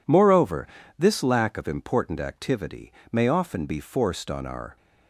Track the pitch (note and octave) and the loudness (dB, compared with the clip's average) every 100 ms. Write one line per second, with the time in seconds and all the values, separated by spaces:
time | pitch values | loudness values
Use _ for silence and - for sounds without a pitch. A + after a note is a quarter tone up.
0 | - E3+ G#3 F#3 A2+ D2+ - - - - | 4 6 8 6 4 -4 -8 -18 -20 0
1 | F#3 G#3 C3 B2 A2 - D#2+ D2+ - B2+ | 0 2 0 2 0 -4 -6 -8 -2 -2
2 | - D2 C#2 - - A#2+ D#2 B1 A1 _ | -2 -6 -6 -8 -6 -4 -4 -12 -18 _
3 | _ A#2 A#2+ E3+ F3 F#2 D2 D2+ - C3+ | _ 0 2 0 -2 -6 -6 -6 -6 -2
4 | G#2+ E2 - C#2+ C2+ B1 A1+ _ _ _ | -2 -2 -8 -8 -8 -10 -14 _ _ _